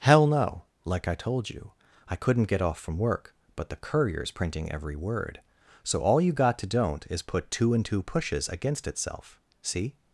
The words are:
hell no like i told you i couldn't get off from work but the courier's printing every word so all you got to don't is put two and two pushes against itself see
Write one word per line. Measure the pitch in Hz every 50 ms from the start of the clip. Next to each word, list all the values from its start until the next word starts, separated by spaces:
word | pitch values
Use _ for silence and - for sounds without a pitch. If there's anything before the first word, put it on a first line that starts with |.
hell | - 135 147 156 151
no | 147 151 143 117 - - - - _ _ _ _
like | 90 92 90 -
i | 90 85
told | - - 113 127 127 107 -
you | - - - - _ _ _ _ _ _ _
i | - 98
couldn't | - - 127 123 120 110
get | - 98 98
off | 92 85 80 -
from | - - 80
work | 87 110 120 98 - _ - _ _ _ _ _
but | - 85 -
the | -
courier's | - - - - 151 147 107 80 - - -
printing | - - 95 82 80 78 80 78
every | 76 76 76 76 73
word | 76 80 101 117 107 - 76 - - _ _ _ _ _ _ - - _
so | - - 82
all | - 95 117 156
you | 180 180
got | 156 - 131 120 117 -
to | -
don't | 92 - 120 117 82 73 71 - -
is | 78 80
put | - - - 90 - -
two | - - 117 117 117
and | 117 107
two | - 107 98
pushes | 90 - - 170 - - - 71 67 -
against | 90 87 - 135 147 - - -
itself | - - - - - - - - - _ _ _ _ _
see | - - - 90 98 135 - _ _ _